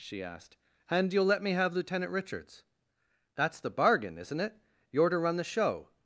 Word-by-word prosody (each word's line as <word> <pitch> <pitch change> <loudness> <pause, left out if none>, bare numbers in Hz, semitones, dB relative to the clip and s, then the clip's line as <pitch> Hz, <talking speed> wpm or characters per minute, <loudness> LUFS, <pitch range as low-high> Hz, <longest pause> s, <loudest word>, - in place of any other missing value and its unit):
she 100 -2 -9
asked. 85 -3 -14 0.3
"And 185 +2 +2
you'll 195 -1 +4
let 200 0 +3
me 200 - 0
have 185 -1 +1
Lieutenant 180 0 -3
Richards?"" 190 - -7 0.7
That's - - 0
the - - -5
bargain, 80 - +3
isn't 115 - -7
it? 215 +2 -4 0.3
You're 160 +6 +5
to 180 0 +1
run 170 +1 +1
the 175 - -1
show. 210 +6 -1
180 Hz, 190 wpm, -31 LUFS, 160-190 Hz, 0.7 s, You're